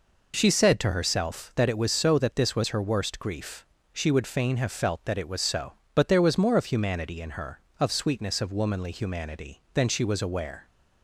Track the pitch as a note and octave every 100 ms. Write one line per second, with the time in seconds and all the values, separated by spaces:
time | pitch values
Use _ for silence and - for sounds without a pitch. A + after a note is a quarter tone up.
0 | _ _ _ - G#3+ - G#3 C3+ - F2+
1 | - - E2 - - - A#2+ A2 A2+ -
2 | D#3+ D3+ B2+ - A#2+ - A2 G#2+ G2 G#2+
3 | - - A2 D#2 - - _ _ _ -
4 | D#3+ C3+ - - B2 B2+ B2 - G#2 E2
5 | - G2 D#2+ F#2 - F2 C2+ _ _ -
6 | C#3+ F#3 E3+ E3+ G#3+ A3+ - A#2+ G2+ F2
7 | D#2 E2 D#2+ E2 C#2 - _ _ C#3 -
8 | D#3 C#3 G2+ - F#2+ G2 G#2+ G2 F2+ E2+
9 | G2 F2 D#2+ D2+ D2 - _ - A#2+ -
10 | A2 G2+ F#2 F2+ D2+ C2+ _ _ _ _